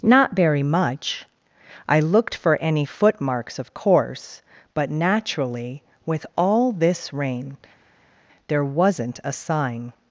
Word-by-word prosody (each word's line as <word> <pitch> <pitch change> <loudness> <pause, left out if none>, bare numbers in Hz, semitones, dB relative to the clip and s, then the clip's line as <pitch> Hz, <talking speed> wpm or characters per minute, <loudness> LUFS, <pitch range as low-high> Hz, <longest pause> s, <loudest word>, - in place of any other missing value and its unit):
"Not 250 -2 +6
very 155 -6 +3
much. 145 -2 -1 0.6
I 150 +3 +5
looked 195 +10 +3
for 155 -3 +2
any 155 -2 0
footmarks 135 - 0
of - - -10
course, - - +1 0.3
but 150 -3 -1
naturally, 150 - -2 0.2
with 160 -1 -3
all 215 +8 +3
this 170 -5 0
rain, 135 -1 -5 0.9
there 145 -1 0
wasn't 140 -5 0
a 140 0 -5
sign. 130 -7 -4
155 Hz, 120 wpm, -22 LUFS, 140-180 Hz, 0.9 s, Not